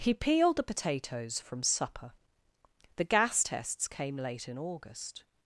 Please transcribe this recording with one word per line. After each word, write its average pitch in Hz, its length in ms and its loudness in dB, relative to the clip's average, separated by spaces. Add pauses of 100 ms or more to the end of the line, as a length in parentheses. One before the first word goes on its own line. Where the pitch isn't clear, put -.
He 233 140 4
peeled 320 400 6
the 294 80 2
potatoes 131 760 -4
from - 240 -6
supper. - 520 -2 (800)
The 175 80 -2
gas 220 400 4
tests - 460 -2
came 139 280 -6
late 127 320 -6
in 127 120 -8
August. 156 640 -10 (240)